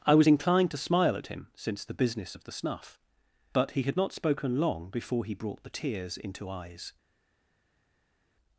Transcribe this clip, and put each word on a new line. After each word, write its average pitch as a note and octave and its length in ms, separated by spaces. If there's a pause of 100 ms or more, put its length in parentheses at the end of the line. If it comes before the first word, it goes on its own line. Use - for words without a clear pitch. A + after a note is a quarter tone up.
I D3 120
was D#3 140
inclined F3 440
to D3 60
smile E3 400
at - 100
him F#2 280
since - 280
the - 100
business A#2 440
of - 100
the - 60
snuff; - 480 (560)
but C3 160
he C#3 100
had C3+ 160
not F#3+ 160
spoken C#3+ 480
long G2 300
before A#2 340
he G2+ 100
brought G2+ 300
the - 60
tears F#2+ 480
into G2 320
eyes. F2 420 (1700)